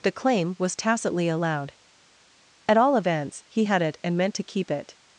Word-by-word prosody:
The 195 - +3
claim 185 -6 0
was 185 -1 -1
tacitly 220 -6 0
allowed; 160 -4 -2 0.9
at 215 0 +6
all 260 +4 +6
events, 170 - -1
he 225 -2 +1
had 195 -4 +2
it, 155 -2 -1
and 175 0 -1
meant 190 +4 +1
to 200 - -3
keep 190 -5 -5
it. 145 -1 -6
185 Hz, 185 wpm, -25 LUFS, 165-215 Hz, 0.9 s, at